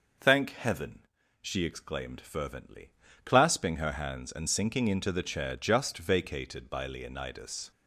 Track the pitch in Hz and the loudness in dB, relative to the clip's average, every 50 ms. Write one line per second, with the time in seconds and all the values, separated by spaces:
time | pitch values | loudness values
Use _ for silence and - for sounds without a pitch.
0 | _ _ _ _ - 135 135 139 131 - - - - 120 95 73 73 - - - | _ _ _ _ 6 6 6 6 4 -4 -8 -4 -2 -2 0 -2 -4 -10 -10 -18
1 | _ _ _ _ _ _ _ _ - - - 95 85 78 - - _ - 78 69 | _ _ _ _ _ _ _ _ -10 -4 -2 -2 -2 -2 -4 -8 _ -6 -6 -6
2 | 64 64 64 - - - - 80 73 65 - 64 - - - - - - _ _ | -6 -6 -10 -14 -14 -8 -6 -6 -4 -4 -8 -12 -14 -14 -20 -20 -20 -20 _ _
3 | _ - - _ _ - 127 127 151 165 - - - 90 80 76 78 76 69 73 | _ -20 -20 _ _ 8 8 8 8 8 4 0 0 -2 -2 0 -2 -2 -2 -2
4 | 76 69 67 64 64 - - - 80 78 - - 98 113 117 135 123 107 98 95 | -6 -6 -6 -8 -10 -10 -8 -6 -4 -2 0 0 0 0 0 2 2 2 2 2
5 | - 101 87 90 82 - - 80 69 65 65 64 - - 107 127 139 - - - | 0 0 0 0 -2 -2 -4 -4 -2 -4 -4 -4 2 4 4 4 4 0 -8 -8
6 | 85 - 95 92 82 - 78 69 65 - - - 60 64 71 67 67 65 65 64 | 0 2 2 2 2 -2 -6 -6 -6 -8 -10 -14 -10 -6 -6 -4 -4 -6 -8 -8
7 | 62 60 65 67 67 64 - 50 - - - - - - _ _ _ | -10 -8 -8 -8 -8 -8 -8 -12 -12 -10 -10 -10 -10 -12 _ _ _